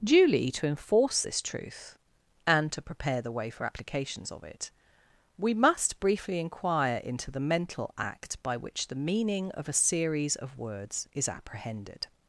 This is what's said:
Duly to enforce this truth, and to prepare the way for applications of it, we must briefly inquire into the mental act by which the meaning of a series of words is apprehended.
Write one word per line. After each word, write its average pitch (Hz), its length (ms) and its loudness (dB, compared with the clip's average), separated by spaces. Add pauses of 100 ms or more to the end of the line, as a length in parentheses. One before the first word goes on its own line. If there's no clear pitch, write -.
Duly 233 480 8
to - 140 -4
enforce 208 580 4
this - 200 -2
truth, - 560 -10 (500)
and 156 240 4
to - 100 -6
prepare 127 400 -2
the 120 120 -6
way 117 180 -4
for - 160 -6
applications - 680 -6
of 82 140 -12
it, - 260 -12 (680)
we 220 160 2
must 277 460 2
briefly 196 400 0
inquire 160 560 0
into - 340 -6
the 139 80 -6
mental 156 580 -2
act - 460 -8
by 123 140 -2
which - 320 -8
the 131 80 -6
meaning 190 560 0
of - 160 -8
a 143 40 -4
series 156 640 2
of 135 240 -10
words 104 560 -8
is 139 140 -2
apprehended. 104 760 -10 (220)